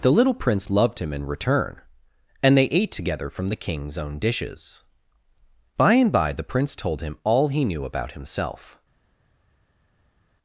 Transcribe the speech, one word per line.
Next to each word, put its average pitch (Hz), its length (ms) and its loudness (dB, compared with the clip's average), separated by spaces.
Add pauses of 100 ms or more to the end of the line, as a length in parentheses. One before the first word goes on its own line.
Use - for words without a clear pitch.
The 131 100 4
little 247 220 4
Prince 107 380 -2
loved 104 260 2
him 76 160 -6
in 71 140 -6
return, 73 520 -2 (640)
and 135 160 6
they 135 80 4
ate 190 260 0
together 76 380 -4
from 95 200 -4
the 107 60 -2
King's 73 440 -6
own 73 180 -6
dishes. - 640 -4 (960)
By 156 160 6
and 247 180 4
by 80 220 2
the - 160 -8
Prince 135 260 0
told 78 260 -4
him 76 220 -6
all 131 260 2
he 143 160 0
knew 80 180 -2
about 65 280 -6
himself. - 680 -8 (1700)